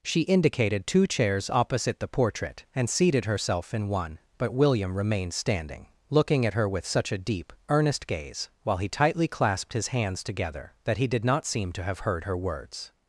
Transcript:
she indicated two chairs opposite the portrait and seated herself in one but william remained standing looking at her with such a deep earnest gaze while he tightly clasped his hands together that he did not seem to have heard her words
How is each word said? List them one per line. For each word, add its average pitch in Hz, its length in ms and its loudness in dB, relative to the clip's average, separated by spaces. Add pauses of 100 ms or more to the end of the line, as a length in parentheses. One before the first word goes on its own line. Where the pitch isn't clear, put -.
she - 180 0
indicated 135 640 2
two 190 180 6
chairs 98 420 0
opposite 120 520 0
the 101 80 -4
portrait - 680 -2
and 123 160 0
seated 147 360 2
herself 98 460 -2
in 107 160 -4
one 85 300 -4 (220)
but 120 120 -2
william 117 460 2
remained 101 380 0
standing 82 540 -4 (200)
looking 143 340 4
at 107 120 0
her 110 120 2
with 95 200 -4
such - 240 0
a 101 80 -4
deep 92 340 -4 (140)
earnest 147 380 2
gaze 71 420 -6 (160)
while 98 140 0
he 98 100 -2
tightly 160 400 2
clasped - 460 0
his 107 140 -2
hands 101 360 -2
together 85 480 -6 (120)
that 110 140 0
he 127 100 2
did 117 180 0
not 131 180 2
seem 98 300 -4
to - 80 -6
have 90 180 -4
heard 87 240 -2
her 92 140 -2
words 85 540 -6 (160)